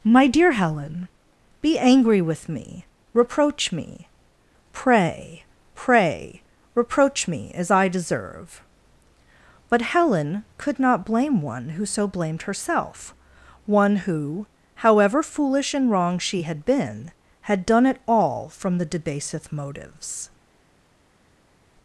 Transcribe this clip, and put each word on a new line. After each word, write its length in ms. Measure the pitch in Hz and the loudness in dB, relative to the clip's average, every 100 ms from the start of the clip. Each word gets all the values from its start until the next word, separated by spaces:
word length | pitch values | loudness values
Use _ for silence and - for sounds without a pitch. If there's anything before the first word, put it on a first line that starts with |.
My 220 | 214 247 | 6 6
dear 280 | 277 269 349 | 6 4 4
Helen, 560 | 233 170 156 185 175 185 _ _ _ _ _ | 4 -2 -4 -8 -10 -12 _ _ _ _ _
be 160 | 302 320 | -2 2
angry 460 | 254 262 226 208 | 4 6 6 2
with 260 | 165 156 - | 0 -4 -8
me 380 | 156 - 180 - _ _ | -12 -12 -18 -20 _ _
reproach 580 | 226 240 - 294 285 - | 0 0 2 0 0 -6
me: 360 | 165 - - - _ _ _ _ _ _ | -6 -10 -18 -20 _ _ _ _ _ _
pray 680 | - 262 233 170 - - 165 _ _ _ | -4 4 4 4 -4 -16 -20 _ _ _
pray 680 | - - 240 175 - - - _ _ _ | -8 4 4 4 -2 -12 -20 _ _ _
reproach 540 | 240 233 - 277 277 - | -4 0 2 2 2 -6
me 240 | 143 - | -6 -10
as 160 | - 175 | -8 0
I 180 | 196 190 | 2 2
deserve!" 760 | 180 165 131 98 80 175 - _ _ _ _ _ _ _ _ _ _ _ | -2 -4 -6 -6 -16 -20 -20 _ _ _ _ _ _ _ _ _ _ _
But 140 | 240 233 | -2 0
Helen 500 | 349 339 185 143 196 - - | 0 2 0 -2 -6 -10 -8
could 220 | - 269 | -8 -2
not 260 | 262 220 | 0 0
blame 380 | 190 226 294 233 | -2 -2 0 -2
one 260 | 143 120 123 | -2 -10 -10
who 160 | 160 | -8
so 220 | 208 - 208 | -6 -4 -4
blamed 340 | 190 160 160 | -4 -6 -6
herself 720 | - 196 - 311 - - - _ _ _ - - - | -8 -8 -4 -4 -4 -14 -20 _ _ _ -20 -16 0
one 300 | 208 202 208 | 2 4 0
who, 500 | 190 160 147 175 214 _ _ - | -2 -4 -4 -8 -12 _ _ 0
however 440 | 226 208 202 262 | 4 6 4 2
foolish 540 | 311 - 277 277 277 | -2 -2 0 0 -2
and 160 | 285 254 | 0 2
wrong 260 | 196 175 180 | 2 0 -2
she 240 | - 190 | -4 -6
had 240 | 160 156 | -6 -6
been, 460 | 190 277 135 104 143 _ _ _ | 0 0 -2 -8 -16 _ _ _
had 220 | - 202 | -4 -2
done 220 | 180 226 | 2 4
it 140 | 262 254 - | 4 0 0
all 420 | 226 160 117 120 | 2 2 -2 -12
from 220 | - 196 180 | -8 -4 -2
the 100 | 165 | -4
debaseth 640 | 175 156 143 - 156 - | -6 -6 -8 -8 -12 -10
motives. 800 | 151 143 143 - - - - - _ _ _ _ _ _ _ _ _ _ _ _ _ _ _ | -12 -10 -14 -18 -18 -14 -14 -16 _ _ _ _ _ _ _ _ _ _ _ _ _ _ _